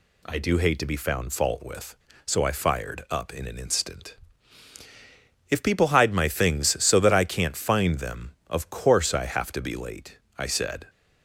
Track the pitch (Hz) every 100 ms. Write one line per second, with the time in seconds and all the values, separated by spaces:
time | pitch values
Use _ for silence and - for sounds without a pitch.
0 | _ _ - 80 76 85 85 78 71 71
1 | - 67 62 - 65 - - - - -
2 | _ - - - 69 69 - 65 50 -
3 | - 73 60 65 62 57 62 - - 50
4 | - - - _ _ - - - - -
5 | - - _ _ _ - - 196 156 143
6 | 117 95 78 - 95 76 71 - - 101
7 | 101 101 92 - 82 - - 107 92 71
8 | 62 58 60 _ _ 80 - - 135 110
9 | 80 69 62 62 62 71 64 58 60 52
10 | - - _ - 67 - 50 - - _
11 | _ _